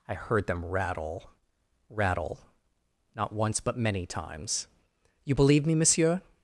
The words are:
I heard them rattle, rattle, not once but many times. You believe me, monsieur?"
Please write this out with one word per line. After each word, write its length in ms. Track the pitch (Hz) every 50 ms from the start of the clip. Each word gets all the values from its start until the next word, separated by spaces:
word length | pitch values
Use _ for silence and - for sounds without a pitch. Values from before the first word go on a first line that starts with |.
| _
I 60 | - 104
heard 340 | - - - 120 104 -
them 180 | - 90 87 85
rattle, 640 | 87 90 92 95 87 90 85 78 78 82 98 - - _ _ _ _ _ _ _ _ _ _ _ _
rattle, 500 | 123 104 104 92 90 90 80 - - - - - _ _ _ _ _ _ _ _ _ _ _ _ _
not 180 | 117 104 - 107
once 260 | 107 107 107 107 -
but 180 | - 123 117
many 280 | 123 117 110 101 95 85
times. 640 | - - 98 80 82 80 78 78 - - - - _ _ _ _ _ _ _ _ _ _ _ _
You 100 | 147 135
believe 300 | 120 139 139 147 151 143
me, 100 | 165 160
monsieur?" 460 | 156 160 - - - 160 160 170 190 - - _ _